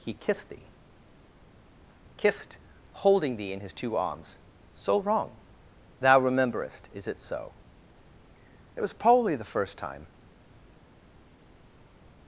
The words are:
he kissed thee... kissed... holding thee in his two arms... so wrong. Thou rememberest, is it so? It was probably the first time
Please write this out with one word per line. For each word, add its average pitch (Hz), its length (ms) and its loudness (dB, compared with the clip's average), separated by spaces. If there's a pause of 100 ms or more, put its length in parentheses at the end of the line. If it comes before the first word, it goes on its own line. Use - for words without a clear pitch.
he 117 120 -8
kissed - 380 -4
thee... - 220 -18 (1500)
kissed... - 400 0 (340)
holding 165 440 4
thee 101 160 -6
in 98 80 -8
his 98 140 -10
two 110 240 -4
arms... 82 420 -4 (340)
so 202 280 0
wrong. 196 360 -2 (640)
Thou 131 220 8
rememberest, 127 720 -2
is 101 160 -10
it 98 100 -8
so? 53 360 -10 (1200)
It - 60 -4
was 196 120 -4
probably 233 420 4
the 113 80 -8
first - 360 -4
time 71 260 -10 (2250)